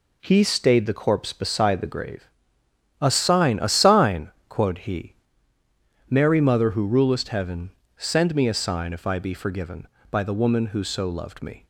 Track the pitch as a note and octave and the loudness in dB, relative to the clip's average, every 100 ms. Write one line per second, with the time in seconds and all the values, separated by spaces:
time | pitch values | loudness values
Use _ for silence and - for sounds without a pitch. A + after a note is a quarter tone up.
0 | _ _ - F#3+ G#3 - C3 A#2+ A2 G2+ | _ _ 2 4 4 2 4 4 2 -4
1 | - G2+ - - G2+ - G#2+ F#2 D#2+ - | 0 0 -2 -8 -6 0 2 0 -4 -8
2 | C#2 - _ _ _ _ _ _ _ _ | -10 -12 _ _ _ _ _ _ _ _
3 | C#3 - - F3+ D#3+ G#2+ A2 - F#3+ G#3+ | -2 0 2 4 4 0 0 4 6 6
4 | B2 E2+ D#2 _ _ - G2+ E2+ - F2 | 4 0 -8 _ _ -2 -2 -2 -8 -8
5 | - _ _ _ _ _ _ _ _ _ | -10 _ _ _ _ _ _ _ _ _
6 | _ C3 D3+ D#3+ C#3 A#2+ A2+ G#2+ G2+ B2 | _ 2 4 4 4 4 2 0 0 2
7 | C3+ B2+ - G#2+ F2+ F2 F2+ _ _ _ | 2 0 -4 -6 -6 -8 -10 _ _ _
8 | - D#3 E3+ D3+ B2 G#2 - F2 E2+ E2+ | -2 0 0 2 0 -2 -4 -4 -6 -6
9 | G2 F#2 F#2+ F2+ G2+ F#2 E2 F2 - _ | -4 -4 -6 -6 -6 -6 -10 -12 -18 _
10 | _ G#2 G2+ G2+ A#2+ A#2 A2 G#2 F#2+ - | _ -4 -4 0 0 0 -2 -4 -6 -6
11 | F#2 E2+ D2+ - C#2+ - | -6 -6 -10 -12 -14 -14